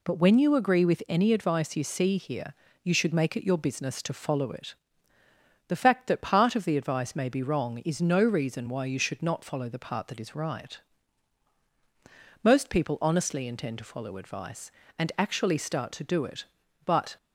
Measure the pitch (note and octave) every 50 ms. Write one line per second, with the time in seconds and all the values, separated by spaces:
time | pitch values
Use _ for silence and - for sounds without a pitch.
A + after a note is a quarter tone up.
0 | _ - F3 D#3+ E3+ F#3 G#3+ B3 C#4+ D4 D4 C4+ G3 G3 F#3 F3 F3+ F3 E3 -
1 | - - E3+ E3 G3 A3 A3+ G#3 - F#3 E3 E3 D3+ - - D#3+ C#3 - - -
2 | F#3 F#3+ G3 F3+ - - C3 F#2 - - - _ _ _ _ _ _ F3+ E3+ -
3 | - E3 E3 E3 D#3+ D#3+ - - - F#3 F3+ D#3+ - D3 - - C#3 C3 - -
4 | - - C#3 - - - D3+ C#3 C#3 A2 - - - - - _ _ _ _ _
5 | _ _ _ _ _ _ _ _ _ _ _ _ _ _ F3+ - - B3+ B3 C4
6 | _ - F3 - - - - G3 A#3 B3 - A#3 F3+ F3 D3+ C#3+ C3 - C3 B2+
7 | B2 - - D3+ C3 B2+ A#2+ C3 B2+ C3 D3+ D3 B2 A#2+ A#2 A#2+ - E3 C#3+ -
8 | F3 E3+ F3 F#3+ G#3+ A#3 G#3 D#3 C#3 C3 - C3+ A#2+ A#2 B2+ C3+ C3 C3 C3 B2+
9 | - - D3 - D#3+ E3+ E3 - - - - C3+ B2 A#2+ A#2 B2+ - - - A2
10 | - - C3 A2+ A2 - - D3 D#3 D#3+ B2+ A2+ A#2+ - - - _ _ _ _
11 | _ _ _ _ _ _ _ _ _ _ _ _ _ _ _ _ _ _ _ _
12 | _ - - - - - - _ - A3 C4 C#4+ - - - F#3 D3+ - D3+ -
13 | - D#3 E3 F3+ - - - C#3 B2+ A#2+ A#2+ A#2 - A#2+ A2+ A2+ A2 - - B2
14 | A2+ G#2+ F#2+ F#2+ F2+ - - G2 F#2 F#2 G2+ - - - _ _ _ - _ -
15 | E3 D#3+ - - G3 - - - - G3 D#3+ C#3+ - - - C#3+ A#2+ - - -
16 | D#3 - F3+ E3+ C3 F#2 - - - _ _ _ _ _ _ _ _ - E3+ D3+
17 | - - - _ _ _